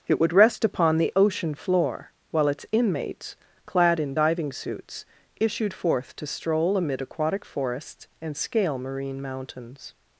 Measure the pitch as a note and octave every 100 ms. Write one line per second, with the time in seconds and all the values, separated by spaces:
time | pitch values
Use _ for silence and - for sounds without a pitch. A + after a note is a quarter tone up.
0 | - D3+ D#3+ E3+ A3+ - G#3 - E3 D#3+
1 | E3 G3 G3+ - D#3+ D3 - F3+ D3 G#2
2 | - _ _ D#3+ D3 C#3+ - A3 A#3 D3+
3 | F2 - - - _ _ - F3+ F3 E3
4 | D3 C#3 D#3 E3 D3 - B2+ A2+ - -
5 | - _ _ _ A3 - G#3 - F3 C3
6 | - - D3+ - E3 D#3+ E3+ G3+ D#3+ C3+
7 | C3 - D#3 G3+ - D3+ B2+ B2+ - -
8 | - _ D#3+ D3+ - A3+ F3+ C3 B2+ C3+
9 | C#3 C3+ C3+ C3 C3 - A#2 C#3 - _
10 | _